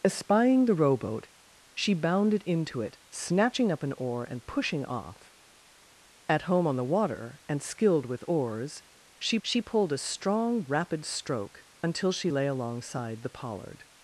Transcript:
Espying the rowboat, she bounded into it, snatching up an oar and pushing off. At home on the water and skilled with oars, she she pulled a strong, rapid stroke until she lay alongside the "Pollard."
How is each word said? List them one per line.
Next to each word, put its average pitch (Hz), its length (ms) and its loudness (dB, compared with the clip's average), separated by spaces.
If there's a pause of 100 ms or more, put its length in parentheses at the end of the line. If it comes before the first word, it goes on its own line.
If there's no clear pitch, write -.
Espying 247 600 4
the 226 80 4
rowboat, 135 540 2 (480)
she - 180 2
bounded 196 480 2
into 165 400 -2
it, 101 160 -6 (140)
snatching 214 600 2
up 151 120 -2
an 139 100 -2
oar 120 300 -4
and - 240 -10
pushing 156 360 -2
off. - 480 -10 (960)
At 156 160 2
home 180 220 2
on 143 100 2
the 127 160 -2
water 151 560 -2
and 143 140 -2
skilled 165 460 2
with 123 200 -6
oars, 131 540 -2 (380)
she - 240 0
she - 160 -2
pulled 208 340 0
a 135 60 -2
strong, 226 640 -2
rapid 151 420 -2
stroke - 600 -6 (180)
until 175 300 0
she 180 180 -2
lay 139 180 2
alongside 120 760 -4
the 127 80 -4
"Pollard." - 560 -10 (180)